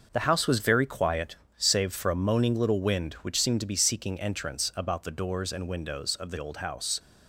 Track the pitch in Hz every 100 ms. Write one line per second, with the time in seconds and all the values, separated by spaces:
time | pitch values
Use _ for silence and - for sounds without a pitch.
0 | - 120 139 165 - 120 107 117 135 -
1 | 80 82 82 - _ _ - 104 95 -
2 | 98 87 98 117 120 117 117 101 98 95
3 | 80 - - - - 117 104 95 - 110
4 | 98 95 104 95 90 67 - - 90 85
5 | 87 80 92 92 92 90 90 90 78 71
6 | 80 - 90 85 73 76 87 65 - -
7 | - -